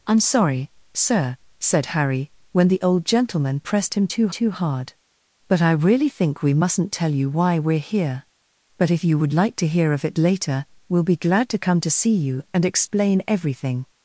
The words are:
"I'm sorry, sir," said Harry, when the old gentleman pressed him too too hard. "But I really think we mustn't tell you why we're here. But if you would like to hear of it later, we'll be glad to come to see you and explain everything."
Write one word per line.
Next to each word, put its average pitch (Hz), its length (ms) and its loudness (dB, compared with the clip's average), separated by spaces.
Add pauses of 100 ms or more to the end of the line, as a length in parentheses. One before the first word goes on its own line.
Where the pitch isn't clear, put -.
"I'm 220 120 4
sorry, 151 520 0 (240)
sir," 139 420 -2 (220)
said - 280 0
Harry, 139 440 -2 (220)
when 180 160 4
the 185 120 2
old 180 240 0
gentleman 151 540 0
pressed - 340 -4
him 202 140 0
too 220 240 0
too 220 240 -2
hard. 151 420 -4 (540)
"But 175 140 2
I 165 100 6
really 202 380 2
think 151 340 -2
we 143 100 2
mustn't 175 400 0
tell 165 180 -2
you 139 180 0
why 170 300 0
we're 156 280 -2
here. 143 380 -4 (520)
But 170 140 2
if 165 120 0
you 160 140 2
would 147 160 0
like 190 240 0
to 170 100 -2
hear 156 260 0
of 143 120 -4
it 151 120 -4
later, 160 480 0 (240)
we'll 175 140 0
be 170 140 2
glad 196 320 0
to 208 100 -4
come 175 220 0
to 160 100 -4
see 226 240 0
you 135 280 -2 (100)
and 175 120 0
explain 196 600 0
everything." 139 600 -4 (180)